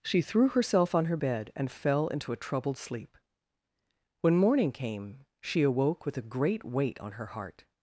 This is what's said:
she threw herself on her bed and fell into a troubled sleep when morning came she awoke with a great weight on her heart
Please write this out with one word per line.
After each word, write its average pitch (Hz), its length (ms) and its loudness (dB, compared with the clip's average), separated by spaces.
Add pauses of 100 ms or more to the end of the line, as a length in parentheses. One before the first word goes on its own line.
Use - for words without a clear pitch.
she - 180 2
threw 240 280 4
herself 202 460 2
on 165 100 4
her 165 120 -2
bed 123 400 -2
and 135 160 -2
fell 147 360 0
into 135 260 -4
a 113 40 -4
troubled 135 400 -4
sleep - 400 -10 (1040)
when 170 160 4
morning 202 340 4
came 110 540 -8 (160)
she - 220 0
awoke 139 420 0
with 143 120 -4
a 127 40 -4
great 127 440 -2
weight 131 340 -2
on 104 140 -10
her 104 140 -10
heart 98 380 -12 (180)